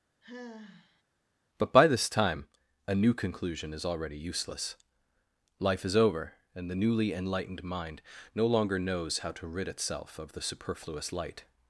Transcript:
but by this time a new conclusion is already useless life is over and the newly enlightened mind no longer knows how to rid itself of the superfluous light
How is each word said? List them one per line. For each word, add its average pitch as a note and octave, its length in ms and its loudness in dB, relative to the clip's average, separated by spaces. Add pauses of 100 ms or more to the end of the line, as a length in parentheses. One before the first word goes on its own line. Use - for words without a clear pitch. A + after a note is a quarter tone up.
(1600)
but - 140 -2
by C#3+ 140 12
this B2+ 220 4
time E2+ 380 2 (400)
a G2 80 0
new A2 180 4
conclusion E2 600 -4
is D#2 120 -8
already D#2+ 320 -4
useless - 580 -6 (840)
life F#2+ 260 0
is F#2 100 -2
over F#2 380 4 (220)
and F2+ 140 -8
the F2+ 60 -4
newly A2 380 2
enlightened F#2 500 -4
mind F2 380 -6 (340)
no A2 120 2
longer G#2+ 320 2
knows F2+ 400 -2
how E2 140 -6
to - 140 -12
rid E2+ 220 -6
itself - 500 -8
of D#2 140 -12
the - 80 -10
superfluous - 720 -8
light F2 320 -8 (240)